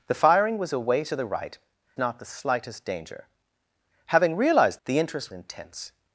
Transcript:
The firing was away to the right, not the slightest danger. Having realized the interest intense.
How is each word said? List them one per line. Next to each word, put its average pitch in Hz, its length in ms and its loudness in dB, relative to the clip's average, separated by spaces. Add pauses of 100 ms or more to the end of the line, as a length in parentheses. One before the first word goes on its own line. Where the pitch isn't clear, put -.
The - 60 -2
firing 202 440 4
was 180 160 -6
away 123 320 0
to 160 100 -6
the 131 100 -4
right, 95 320 -8 (400)
not 123 200 -4
the 120 60 -16
slightest 123 600 -6
danger. 87 440 -8 (800)
Having 165 300 4
realized 220 480 4
the 131 140 2
interest 156 340 -4
intense. - 580 -14 (240)